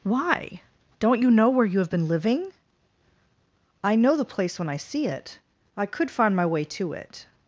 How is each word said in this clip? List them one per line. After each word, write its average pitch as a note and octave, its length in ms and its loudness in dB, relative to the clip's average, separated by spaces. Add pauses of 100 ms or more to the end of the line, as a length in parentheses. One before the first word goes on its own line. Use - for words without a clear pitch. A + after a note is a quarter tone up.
"Why, B3+ 580 -2 (380)
don't A#3+ 260 2
you B3+ 80 4
know A3 180 6
where B3+ 160 4
you F#3+ 140 0
have F3 100 0
been E3 200 -2
living?" A#3 420 -2 (1300)
"I G#3 120 2
know B3 220 4
the C#4 80 -2
place - 340 -4
when E3+ 100 -4
I C#3+ 80 -6
see C#4+ 300 -6
it. - 320 -10 (380)
I G3+ 100 -4
could C4+ 240 -4
find G#3+ 240 0
my F3+ 100 2
way D#3+ 200 -2
to E3+ 280 -8
it." - 360 -16 (180)